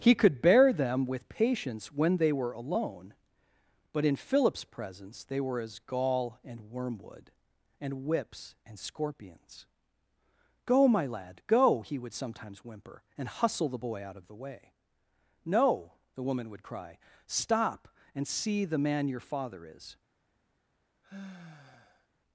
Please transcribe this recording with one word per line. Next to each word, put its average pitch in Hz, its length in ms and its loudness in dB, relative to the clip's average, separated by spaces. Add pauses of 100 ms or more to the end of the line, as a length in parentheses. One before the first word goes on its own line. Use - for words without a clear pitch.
He 240 140 8
could 151 260 4
bear 247 320 8
them 131 320 0
with 127 240 -6
patience 214 600 -2
when 160 260 2
they 160 160 4
were 123 200 -2
alone, 113 600 -6 (800)
but 151 100 0
in 147 120 4
Philip's 262 480 2
presence 98 600 -12
they 135 160 -4
were 131 200 -2
as 113 180 -8
gall 127 680 -4
and 113 280 -14
wormwood, 120 580 -8 (500)
and 135 260 -6
whips - 580 -4
and 110 140 -18
scorpions. - 880 -10 (1000)
"Go, 269 200 6
my 190 220 4
lad, 92 400 -10
go," 220 340 6
he 139 160 -6
would 120 160 -10
sometimes 107 500 -8
whimper, 110 380 -16 (140)
and 131 100 -4
hustle - 420 0
the 127 100 -6
boy 110 280 -6
out 98 120 -12
of 95 100 -18
the 107 80 -18
way. 131 400 -14 (720)
"No," 175 460 2 (200)
the 131 100 -10
woman 127 280 -2
would 101 140 -16
cry, 90 360 -12 (260)
"stop - 640 -2 (260)
and 139 140 -4
see 208 380 -2
the 156 140 0
man 147 280 0
your 127 140 -4
father 117 440 -8
is." - 300 -18 (2500)